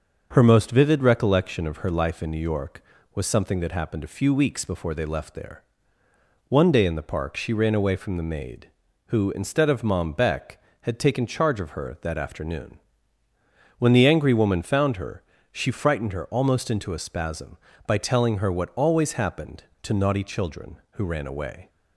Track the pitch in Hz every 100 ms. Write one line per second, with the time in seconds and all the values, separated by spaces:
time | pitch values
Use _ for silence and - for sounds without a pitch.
0 | _ _ _ - 117 113 - 120 143 151
1 | 127 120 107 95 - - 80 76 98 82
2 | 82 - 80 80 80 76 69 - _ _
3 | _ - - 110 95 92 85 87 80 80
4 | 73 - 139 135 139 - - 87 85 78
5 | 78 78 - - - - _ _ _ _
6 | _ _ _ _ _ 131 175 131 92 80
7 | - 80 69 - - 107 110 107 98 92
8 | - 90 82 76 64 60 - _ _ _
9 | _ 117 98 - 101 - 151 131 110 92
10 | 82 76 120 67 - - _ _ - 113
11 | 147 131 117 - 160 110 80 - 65 -
12 | 85 80 71 - 78 80 - - _ _
13 | _ _ _ _ _ _ _ _ 120 123
14 | 131 160 143 113 104 90 - 139 143 98
15 | 64 - _ _ _ - 131 - 147 127
16 | 107 92 - 117 135 127 - 107 101 82
17 | - - 80 78 - - _ _ - 104
18 | - 123 120 104 98 90 87 - 156 160
19 | 147 - 98 - 78 - _ _ - 104
20 | 98 101 95 - 87 - - - _ -
21 | 92 80 69 69 69 50 - _ _